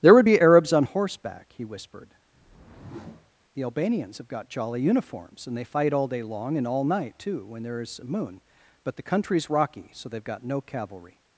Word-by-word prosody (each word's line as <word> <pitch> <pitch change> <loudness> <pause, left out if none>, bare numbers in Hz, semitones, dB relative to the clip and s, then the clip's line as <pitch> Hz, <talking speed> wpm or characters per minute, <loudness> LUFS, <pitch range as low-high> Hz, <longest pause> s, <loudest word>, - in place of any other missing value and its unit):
"There - - +12
would 255 - +9
be 220 -3 +6
Arabs 165 -1 +8
on 150 -2 +6
horseback," 195 +8 -4
he 120 - -12
whispered; 105 -4 -15 1.4
"the 135 - -6
Albanians 160 - -3
have 120 - -16
got - - -10
jolly 120 +2 -6
uniforms, 200 - -2
and 120 - -6
they 120 - -7
fight 145 +4 -1
all 140 -1 +1
day 125 -2 -6
long, 110 +8 -6
and 130 - -1
all 130 +3 -2
night, 190 +7 -2
too, 200 - -7
when 115 +2 -13
there's 120 0 -9
a - - -18
moon, 125 - -7 0.4
but - - -6
the - - -14
country's 180 -5 -1
rocky, 150 0 -1
so 130 - -13
they've 115 -2 -10
got 120 - -10
no 140 +2 -4
cavalry." 95 -9 -12
135 Hz, 195 wpm, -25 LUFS, 115-165 Hz, 1.4 s, There